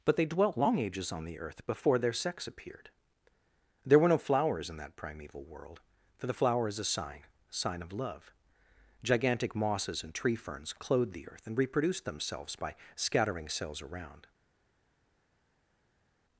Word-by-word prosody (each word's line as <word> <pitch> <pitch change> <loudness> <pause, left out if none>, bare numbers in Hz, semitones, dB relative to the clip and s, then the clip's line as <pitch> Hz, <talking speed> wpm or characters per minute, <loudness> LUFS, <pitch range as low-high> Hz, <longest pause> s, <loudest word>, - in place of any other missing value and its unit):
But 155 - +5
they 165 - +4
dwelt 185 +4 +2
long 225 -1 +4
ages 95 -2 -3
on 80 -4 -7
the 80 -1 -10
earth - - -11
before 125 - +3
their 120 -1 +1
sex 175 +9 -3
appeared. - - -14 1.0
There 145 +3 +10
were 170 +3 +6
no 165 - +7
flowers 145 - +1
in 80 - -11
that 75 - -12
primeval 75 -2 -11
world, - - -16 0.4
for - - -7
the - - 0
flower 120 -2 +2
is 105 +1 -5
a - - -4
sign - - -2 0.3
sign 85 0 -2
of 85 +2 -12
love. 100 - -7 0.7
Gigantic 120 -1 +2
mosses 105 -5 -1
and 80 0 -14
tree 120 +4 +1
ferns 75 - -8
clothed 125 -8 0
the 85 - -12
earth, - - -16
and 110 - -7
reproduced 150 +7 +1
themselves 75 - -5
by - - -7 0.2
scattering 85 -8 +1
cells 75 0 -4
around. 80 -5 -13
110 Hz, 160 wpm, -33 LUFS, 85-135 Hz, 1.0 s, There